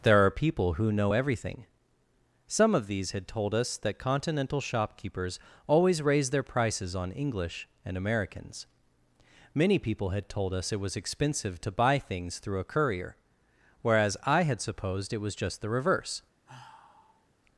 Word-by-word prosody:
There 105 -4 +9
are 95 - +5
people 115 - 0
who 110 +4 +1
know 105 -1 +2
everything. 130 -1 -1 0.8
Some 215 -1 +5
of 130 - +2
these 95 -3 -3
had 95 -2 -7
told 105 +1 -3
us 120 +2 0
that 105 -3 -4
continental 140 +1 -1
shopkeepers 95 -6 -4 0.3
always 165 +2 +6
raise 145 -2 +3
their 140 -2 +1
prices 110 -6 -1
on 90 0 -4
English 95 - -5 0.2
and 90 - -6
Americans. 105 - -3 0.9
Many 180 +6 +5
people 105 - -3
had 100 +2 -4
told 95 -2 -3
us 95 +1 -3
it 110 - -1
was 100 -2 -4
expensive 145 - -2
to 110 - -5
buy 120 +7 +5
things 90 -7 -6
through 95 -2 -5
a - - -4
courier, 135 - -1 0.6
whereas 110 -3 +4
I 165 +6 +5
had 130 - 0
supposed 95 +1 -5
it 110 -3 -3
was 105 -3 -4
just 95 -5 -4
the 105 - -6
reverse. 125 +3 0
110 Hz, 155 wpm, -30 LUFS, 95-135 Hz, 0.9 s, There